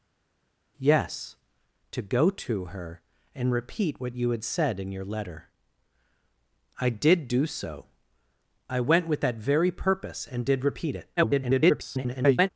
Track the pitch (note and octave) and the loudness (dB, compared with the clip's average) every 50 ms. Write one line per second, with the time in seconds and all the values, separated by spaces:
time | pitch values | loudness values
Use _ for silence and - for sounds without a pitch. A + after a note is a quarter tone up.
0 | _ _ _ _ _ _ _ _ _ _ _ _ _ _ _ - C3+ C#3 D#3 C#3 | _ _ _ _ _ _ _ _ _ _ _ _ _ _ _ 0 2 4 4 4
1 | F#2 - - - - - - _ _ _ _ _ _ _ _ _ _ _ - B2 | 2 -2 -8 -12 -14 -16 -18 _ _ _ _ _ _ _ _ _ _ _ -8 -8
2 | G#2 G2 B2+ A#2+ D3+ G3 G3 - - - A2+ G2 F2+ F2 F2+ F#2+ F2 E2 E2+ - | -4 0 2 4 4 2 2 -2 -4 -4 -2 -2 -2 -6 -8 -8 -8 -10 -10 -14
3 | _ _ _ _ _ _ _ C3+ B2 B2+ B2 A#2+ A#2 - - - G#3 D#3+ - - | _ _ _ _ _ _ _ -2 0 0 0 0 -2 -4 -4 -2 -2 -2 -2 -4
4 | B2+ B2 A#2+ B2 A#2+ A#2+ A#2+ A2+ - - - - D#3+ C3 G2+ F#2 F#2+ G2 F#2+ F#2+ | -8 -6 -4 -2 0 0 0 -2 -4 -6 -2 0 0 0 0 -2 -4 -6 -4 -6
5 | F#2+ G2 G#2+ G#2+ G#2 F2+ D#2+ D#2+ - _ _ _ _ _ _ _ _ _ _ _ | -6 -4 -4 -4 -6 -6 -10 -12 -16 _ _ _ _ _ _ _ _ _ _ _
6 | _ _ _ _ _ _ _ _ _ _ _ _ _ _ _ - B2+ B2+ A#2 G#2 | _ _ _ _ _ _ _ _ _ _ _ _ _ _ _ -2 -2 -2 -2 2
7 | - D3+ F#3 F3 C#3+ A#2+ B2 B2+ D3 - - - - E2+ D2+ D2 - _ _ _ | 4 4 4 4 2 0 0 0 0 0 -4 -8 -8 -8 -8 -10 -14 _ _ _
8 | _ _ _ _ _ _ _ _ _ _ _ _ _ - B2+ B2+ B2 B2+ D#3+ F3 | _ _ _ _ _ _ _ _ _ _ _ _ _ -4 -4 -2 2 4 4 2
9 | E3 E3 D#3 - - B2+ A#2 A2 G#2 B2+ C#3+ D#3 F3 F3+ F3+ - - F#3+ F#3+ F#3+ | 4 0 -2 0 0 -2 -2 -2 0 0 2 2 2 0 -2 0 0 0 0 0
10 | - F2+ - - - - B2+ B2 A#2+ C3 C3+ B2+ B2+ C#3+ C3+ - - D#3 G#2+ F2+ | -4 -12 -10 -12 -12 -6 -6 -4 0 0 0 2 0 -2 -2 -2 -6 -4 -4 -6
11 | - _ _ E3+ G3+ E3+ C#3+ C#3 C3+ A#2+ C3+ C3 C#3+ F3+ D#3 - - - - C3 | -10 _ _ 0 2 2 2 0 2 2 2 6 6 6 4 4 -2 -8 -6 -4
12 | C3 A#2+ C3 C3+ B2+ C#3+ B2+ B2 F#3 F#3+ _ | -4 -4 -4 4 4 4 6 6 2 2 _